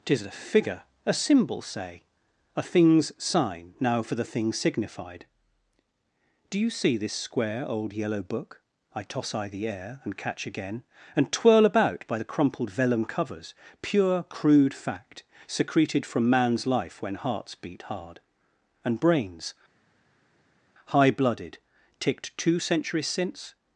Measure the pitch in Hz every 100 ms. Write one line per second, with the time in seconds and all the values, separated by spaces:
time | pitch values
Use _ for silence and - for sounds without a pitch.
0 | - 131 98 - - 214 107 90 _ _
1 | - - - 285 170 110 - 110 92 90
2 | _ _ _ _ _ - - 180 165 160
3 | 147 - - 180 113 85 87 - 123 117
4 | 110 117 117 120 110 - 170 131 101 -
5 | 90 87 - _ _ _ _ _ _ _
6 | _ _ _ _ _ 196 226 - 170 113
7 | 104 - - 135 110 113 143 110 110 107
8 | 107 104 95 113 - - _ _ _ 110
9 | 104 135 - 113 104 98 110 98 95 135
10 | 104 95 123 - 123 107 98 113 _ _
11 | - - 131 - 233 220 214 233 160 90
12 | - 110 107 - 139 - 117 113 127 117
13 | 110 - 143 82 - - - _ - 202
14 | 190 180 170 - 156 147 135 - - 98
15 | _ - _ - - - 143 165 156 147
16 | - 131 117 127 123 117 131 123 85 -
17 | 101 98 135 101 - - 92 92 - 101
18 | 85 87 _ _ _ _ _ _ 123 113
19 | 165 160 98 82 - - _ _ _ _
20 | _ _ _ _ _ _ _ _ - 143
21 | 135 117 131 104 85 - _ _ _ _
22 | - - - - 170 170 - 165 - 165
23 | - - 180 - - _ _